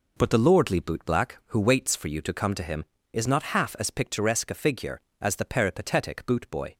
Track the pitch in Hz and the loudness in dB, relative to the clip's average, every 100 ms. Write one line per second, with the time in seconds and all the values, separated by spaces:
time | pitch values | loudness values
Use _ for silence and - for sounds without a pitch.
0 | _ _ - 117 131 185 131 90 - 80 | _ _ 2 4 6 6 4 0 0 -4
1 | - 82 113 - _ 113 101 131 - - | 0 0 0 -8 _ 0 4 2 0 -4
2 | 80 76 76 85 101 98 85 78 - _ | -4 -4 -4 -2 -2 -2 -4 -6 -8 _
3 | _ 110 117 143 - 202 131 - 107 - | _ -4 0 -2 0 -2 -2 -4 -4 -4
4 | - - 107 113 - 98 156 123 69 64 | -4 0 0 0 -4 -2 -2 -2 -8 -10
5 | _ _ 104 - - 131 98 - - 165 | _ _ -4 -2 -2 2 0 0 -2 -2
6 | - - - 123 - 76 69 | -2 -10 -2 -2 -2 -8 -6